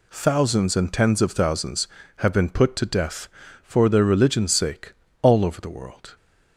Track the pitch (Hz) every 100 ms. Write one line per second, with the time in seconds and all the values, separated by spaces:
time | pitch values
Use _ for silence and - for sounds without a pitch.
0 | _ - 151 143 135 113 95 95 90 -
1 | 113 107 98 - 82 78 65 - - -
2 | - - 104 98 87 - 131 - 110 101
3 | 80 - - - - - _ 120 113 107
4 | 104 98 135 120 95 - 82 76 - _
5 | _ _ 127 113 90 - 85 82 64 -
6 | - - _ _ _